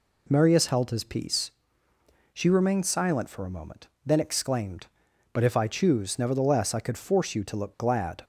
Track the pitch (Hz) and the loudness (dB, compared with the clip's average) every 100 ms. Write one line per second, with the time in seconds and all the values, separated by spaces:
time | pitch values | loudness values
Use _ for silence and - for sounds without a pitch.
0 | _ _ _ 139 165 165 - 127 123 113 | _ _ _ 4 6 4 4 0 0 -4
1 | - 117 - - - _ _ _ _ _ | -4 -8 -4 -6 -6 _ _ _ _ _
2 | _ _ _ - 175 190 190 196 180 - | _ _ _ 0 2 4 2 0 -2 -2
3 | 180 139 - - 90 90 76 - - _ | 0 0 -4 -8 -8 -8 -12 -16 -20 _
4 | 131 156 156 - - 127 98 87 - _ | 0 0 2 -4 -2 -2 -4 -10 -16 _
5 | _ _ _ - 120 117 107 - 190 120 | _ _ _ 2 2 2 0 0 2 2
6 | 95 - 123 131 135 139 104 113 - 117 | 0 -4 -2 0 2 2 0 -4 -4 -8
7 | - 196 - 113 98 107 101 _ 117 120 | 0 0 0 -4 -6 -6 -8 _ -2 0
8 | 87 87 | -2 -8